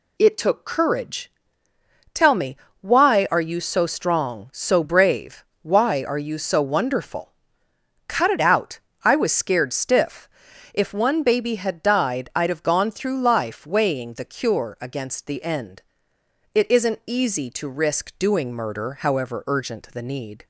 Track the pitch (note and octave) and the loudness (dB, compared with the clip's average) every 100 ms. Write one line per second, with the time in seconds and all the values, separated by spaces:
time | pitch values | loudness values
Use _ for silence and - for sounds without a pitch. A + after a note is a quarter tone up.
0 | _ _ G#3+ - G#3+ - - - E4 C3 | _ _ 4 4 -2 -2 -4 -2 0 0
1 | - - - _ _ _ _ _ _ _ | -4 -12 -12 _ _ _ _ _ _ _
2 | _ - D#4+ A3+ C3+ C3+ _ _ F#3+ A#3+ | _ 4 4 4 -2 -8 _ _ 2 6
3 | C#4+ G#3+ G3 E3+ E3 E3+ - F#3+ E3+ - | 6 4 2 -2 -2 -6 -2 -2 -2 -2
4 | F3+ E3 C3+ A2+ G#2+ - - F3+ D3 F3 | -2 0 -2 -8 -16 -12 2 2 4 4
5 | F#3+ A#2+ B1+ - _ _ D#3 G3 A#3 D3 | 4 2 -6 -20 _ _ 2 2 4 -2
6 | C3 D3 D3 D#3 - D#3+ C#3 D3+ B3+ A#3+ | -4 -6 -4 -6 -2 0 0 -2 0 -4
7 | - - - _ _ _ _ _ _ _ | -4 -12 -12 _ _ _ _ _ _ _
8 | - - F#4 F4 D#3+ D#3 - - _ _ | -10 -2 0 2 4 2 0 -20 _ _
9 | G#3 D4+ F#3+ - - F3+ C3 - - B3 | 2 2 2 -2 0 0 0 -4 0 2
10 | - - - _ - - - - G3 G3+ | 0 -6 -20 _ -20 -20 -8 -4 -2 0
11 | A#3+ D#4+ B3+ B3 A#3 G#3+ F#3+ E3+ G3+ G#3 | 0 0 0 0 -2 -4 -4 -2 2 2
12 | C3+ B2+ B2+ - F3 E3 - F3 G#3+ G#3 | 2 -2 -4 -2 -2 0 0 0 0 -4
13 | C4 C4 B3 A3 A#2 - D3 G3+ G#3 C3+ | -6 0 2 2 -2 -10 -2 0 2 0
14 | A#2 A#2 B2 - A#3+ F3+ A#2 - B2+ C#3 | -6 -10 -12 -4 0 0 -2 -8 -8 -6
15 | C3 - - C#3+ D#3+ D#3 G#2 F#2+ _ _ | -6 -10 -8 -6 -4 -4 -6 -16 _ _
16 | _ _ _ _ _ G#3+ G#3 A#3+ A3+ - | _ _ _ _ _ -2 4 4 2 -4
17 | - A#3+ B3+ F#3+ B2+ - C#3+ C3 D#3 - | -6 -2 -2 -2 -8 -8 -10 -2 0 0
18 | - _ G3 G3 B2+ A#2+ A2 G#2 A2+ C#3+ | -10 _ 0 0 -2 -6 -6 -4 -6 -4
19 | D3+ C3+ B2+ A#2 - C#3 B2 A2+ - A#2+ | -2 -2 -2 -6 -2 -4 -4 -12 -10 -10
20 | A#2+ C#3 A2 A2 | -8 -8 -8 -14